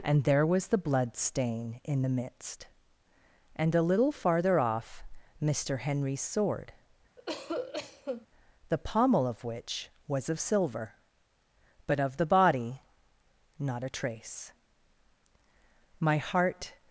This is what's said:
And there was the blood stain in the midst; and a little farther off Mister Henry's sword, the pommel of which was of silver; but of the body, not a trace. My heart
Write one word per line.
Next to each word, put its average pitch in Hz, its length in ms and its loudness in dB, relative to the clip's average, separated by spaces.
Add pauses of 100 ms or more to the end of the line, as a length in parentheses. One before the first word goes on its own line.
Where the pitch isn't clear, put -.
And 147 200 4
there 143 220 4
was 185 220 2
the 226 100 2
blood 131 380 0
stain 117 680 -4
in 135 200 0
the 131 80 0
midst; - 580 -6 (920)
and 160 180 2
a 170 80 6
little 208 300 4
farther 175 440 2
off 113 460 0 (380)
Mister 147 380 -2
Henry's 139 420 -2
sword, - 500 -2 (2000)
the 160 80 0
pommel 214 500 2
of 120 160 -6
which - 440 -8 (200)
was 139 200 -2
of 160 120 -2
silver; 120 540 0 (920)
but 143 140 0
of 135 160 0
the 165 100 2
body, 147 560 4 (800)
not 127 240 -2
a 135 60 -6
trace. - 640 -8 (1500)
My 151 180 4
heart 180 540 -2 (180)